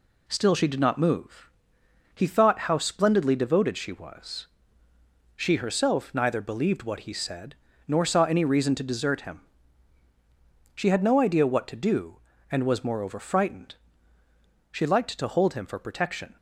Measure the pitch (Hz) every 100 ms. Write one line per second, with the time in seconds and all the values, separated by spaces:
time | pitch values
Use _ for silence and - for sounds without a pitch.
0 | _ _ _ - 202 170 156 135 131 139
1 | 170 101 - - - _ _ _ _ _
2 | _ - 180 - 220 - - 156 - -
3 | 208 208 139 131 120 175 175 92 - 90
4 | 76 - - - - _ _ _ _ _
5 | _ _ _ - - 160 117 - 277 165
6 | - 127 123 113 101 110 170 185 113 104
7 | - 104 - 87 113 - _ _ - 151
8 | 170 175 160 165 156 139 139 131 131 120
9 | 143 135 - 82 _ _ _ _ _ _
10 | _ _ _ _ _ _ _ - 202 190
11 | 208 269 240 165 139 123 - 113 180 151
12 | 82 - _ _ _ 139 127 120 120 113
13 | 98 101 - 185 196 95 - - _ _
14 | _ _ _ _ _ _ _ - 147 208
15 | - - 123 - 185 123 95 98 113 -
16 | 175 - - -